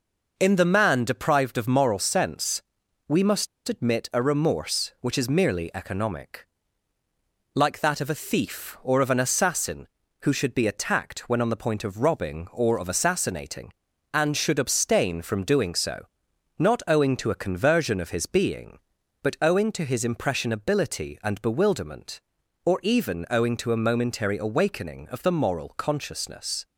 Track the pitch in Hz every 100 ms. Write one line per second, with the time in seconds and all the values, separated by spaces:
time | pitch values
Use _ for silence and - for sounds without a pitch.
0 | _ _ _ _ 190 190 175 196 202 131
1 | 117 127 - 143 131 131 113 131 135 98
2 | - 190 117 - - - _ _ _ _
3 | - 156 196 202 - _ - 226 120 113
4 | - 120 131 147 160 87 73 - - _
5 | 123 143 123 156 175 90 85 95 - 98
6 | 110 76 67 - - _ _ _ _ _
7 | _ _ _ _ _ 135 147 - 156 147
8 | 139 151 - 202 104 - - - 127 131
9 | 127 127 127 - 190 151 - 73 - _
10 | _ _ - 135 139 127 107 - - 180
11 | - - - 120 117 113 113 107 104 98
12 | 143 151 80 76 87 - 117 113 90 90
13 | 170 180 - 87 69 - - _ _ _
14 | _ 151 151 147 - 147 131 - - 220
15 | 104 85 - 101 92 139 92 85 - 55
16 | - _ _ _ _ - 170 233 - 156
17 | 139 127 117 92 98 90 135 165 139 98
18 | 82 90 - 185 151 64 55 - _ _
19 | _ _ 139 - 156 185 220 - 139 127
20 | 117 117 143 131 120 110 - 202 151 -
21 | 73 71 107 101 117 117 208 175 76 67
22 | - - _ _ _ _ - 185 196 240
23 | 110 85 85 117 120 117 120 113 113 120
24 | 120 - 101 101 107 120 196 - 85 67
25 | 73 127 185 175 110 85 71 - - 147
26 | - - - - - - -